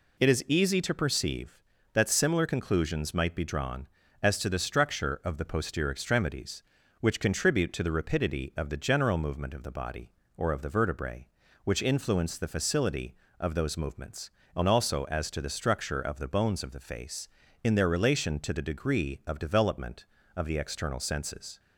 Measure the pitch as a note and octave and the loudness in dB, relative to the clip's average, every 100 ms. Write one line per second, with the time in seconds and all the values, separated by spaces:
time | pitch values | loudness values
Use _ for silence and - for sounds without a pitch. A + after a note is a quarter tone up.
0 | _ _ C3 B2+ - D#3 F#3+ F#3+ E3+ D#3+ | _ _ 4 4 4 4 4 2 0 0
1 | D3 - D#2 B1+ B1 - _ _ _ A2 | 0 2 0 -2 -8 -16 _ _ _ 2
2 | A2 - D3 E3 D#3+ C3+ - F#2 D#2 D#2+ | 4 4 4 4 2 0 2 2 2 -2
3 | D2+ F2 E2+ E2+ D#2+ D2+ C2 B1 C2 _ | -2 0 0 0 -4 -2 -4 -8 -12 _
4 | _ _ G#2 - G#2 F#2 - C#3+ D3 - | _ _ 2 2 0 0 0 2 0 0
5 | C#2+ - F2+ D#2 E2 D#2+ - - D2 C2+ | -2 -2 -4 -4 -2 -2 -2 -2 -2 -4
6 | - A#2+ F2+ C2 - - _ _ _ _ | 0 0 0 -4 -12 -16 _ _ _ _
7 | A2+ - A2 F#2+ F#3+ B2 E2+ - E2+ D#2+ | 0 2 0 4 2 4 0 0 0 -2
8 | - D#3 G2+ C#2 C2 - D2 C#2+ - C#3 | 0 0 0 -2 -6 -6 -4 -4 0 2
9 | C3 F2 D2+ C#2+ C#2 C#2 B1 C2+ B1 A#1+ | 2 2 0 -4 -8 -8 -10 -8 -8 -10
10 | A#1+ _ _ - E2+ C#2+ C#2+ F#2+ A2 D2+ | -14 _ _ -4 -2 -2 -2 0 0 0
11 | C2 A#1+ - _ _ _ - G2 B2 B2 | -6 -8 -16 _ _ _ 0 0 2 0
12 | - F#2+ E2+ - E2+ E2 - D3+ A#2 C#2 | 2 2 2 -2 -4 -2 0 0 0 -2
13 | B1+ - _ _ F2 D#2+ D#2 E2+ D2 - | -8 -12 _ _ -2 0 -2 -2 -6 -6
14 | C2 - - _ _ - F2+ A#2 - C#2+ | -12 -12 -16 _ _ 0 4 4 2 -2
15 | C2+ D#2 D2 - C#2 - A#2 G#2+ - C#2 | -2 -4 -4 -6 -6 -2 0 0 -2 -4
16 | C#2+ D2 C#2 G2 A2+ F#2 C2+ C#2 - A#1 | -4 -6 -2 0 0 0 -6 -12 -10 -10
17 | B1 - - _ _ _ A#2 G#2 F2+ E2+ | -8 -12 -12 _ _ _ 2 6 6 6
18 | A#2 C#3+ - D2 - D#2 D2 D2+ C3+ B2+ | 4 2 0 -2 -2 -4 -2 -4 -2 0
19 | C#2+ C2+ - D2 D#2 G#2+ G#2 - B1 - | -2 -6 -8 -6 2 4 2 0 -8 -12
20 | _ _ _ - D#2 D2+ D2 - D#2+ B1+ | _ _ _ -6 -4 -2 -4 -4 -4 -4
21 | - D2+ D2+ - - - _ | -4 -4 -4 -10 -14 -18 _